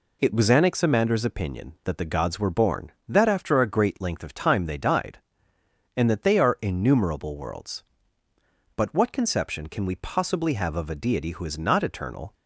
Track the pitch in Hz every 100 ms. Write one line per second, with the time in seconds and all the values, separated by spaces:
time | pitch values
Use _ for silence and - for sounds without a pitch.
0 | _ _ 127 113 107 127 180 - 165 120
1 | 113 113 117 - 78 58 - - - 85
2 | 82 80 85 87 101 85 110 73 - _
3 | - 151 226 196 - 139 120 107 104 -
4 | 92 82 76 - 165 120 82 73 120 160
5 | - - _ _ _ _ _ _ _ -
6 | 120 107 190 208 127 - 101 92 110 139
7 | 90 73 78 71 64 50 - - _ _
8 | _ _ _ _ _ _ _ - 104 160
9 | 240 - 233 - - - 76 - 95 92
10 | - - 180 175 165 113 92 85 78 76
11 | 117 98 78 85 82 76 82 196 - -
12 | 67 - 85 _